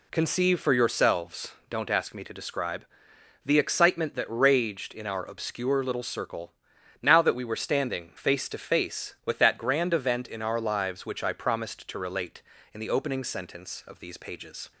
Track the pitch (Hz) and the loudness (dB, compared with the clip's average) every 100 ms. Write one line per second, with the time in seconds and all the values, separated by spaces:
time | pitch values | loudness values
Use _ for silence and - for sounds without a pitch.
0 | _ - 160 - 180 175 - 123 117 - | _ 0 0 2 2 2 2 4 4 6
1 | 120 92 85 - - - _ 113 110 101 | 4 4 -2 -10 -12 -14 _ -6 0 0
2 | - 107 98 95 - - 85 92 - _ | 0 -10 -10 -10 -8 -4 -4 -6 -12 _
3 | _ - - _ 131 147 143 - 175 170 | _ -20 -20 _ 2 2 2 4 4 4
4 | 160 127 113 117 135 135 113 101 - - | -4 -4 -6 4 6 6 2 -6 -10 -8
5 | 107 95 92 101 - - 123 139 131 123 | -4 -4 -6 -8 -10 -4 0 0 0 -4
6 | 120 - 92 87 85 _ _ _ _ _ | -4 -6 -6 -8 -10 _ _ _ _ _
7 | 131 165 160 123 120 110 - 143 131 92 | 6 8 8 0 -4 -4 0 0 0 -4
8 | 82 - 139 139 - 127 - 165 104 - | -8 -4 0 0 -2 -10 -2 0 0 -6
9 | - - - 117 117 113 117 147 175 165 | -12 -8 -6 4 4 4 -2 0 2 2
10 | 127 123 123 110 110 117 110 104 95 92 | 2 0 -4 -6 -2 0 0 0 -2 -4
11 | 107 104 98 92 127 113 113 - - 101 | -8 -4 -4 -2 0 0 -4 -10 -10 -6
12 | 90 92 90 - _ - - 107 107 123 | -4 -4 -6 -10 _ -20 -16 -10 0 0
13 | 139 135 131 104 90 87 85 - - - | 0 -4 -4 -6 -8 -12 -12 -14 -14 -14
14 | 87 - - 87 80 78 - _ | -12 -12 -12 -12 -12 -14 -16 _